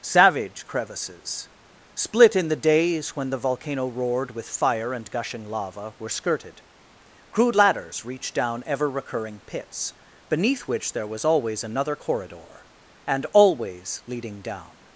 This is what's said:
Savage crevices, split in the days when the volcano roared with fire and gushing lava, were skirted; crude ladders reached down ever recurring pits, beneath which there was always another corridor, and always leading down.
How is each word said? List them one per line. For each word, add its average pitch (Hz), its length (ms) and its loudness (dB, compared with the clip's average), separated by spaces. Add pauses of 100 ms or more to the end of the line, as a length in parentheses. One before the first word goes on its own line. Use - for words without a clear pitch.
Savage 156 600 4
crevices, 101 840 -8 (440)
split - 420 6
in 180 120 2
the 156 80 2
days 156 600 2
when 135 140 -4
the 131 80 -2
volcano 131 500 -2
roared 123 440 -2
with 113 180 -10
fire 120 440 0
and 113 180 -10
gushing 113 340 -6
lava, 104 540 -6
were 110 100 -8
skirted; - 540 -4 (680)
crude 240 260 2
ladders 233 520 2
reached 127 280 -10
down 120 320 -2
ever 143 240 -2
recurring 113 520 -6
pits, - 520 -8 (360)
beneath 208 400 0
which 117 240 -2
there 110 120 -4
was 107 200 -6
always 117 400 2
another 139 320 -2
corridor, 90 760 -6 (380)
and 139 260 -2
always 117 720 4
leading 113 380 -8
down. 95 340 -10 (180)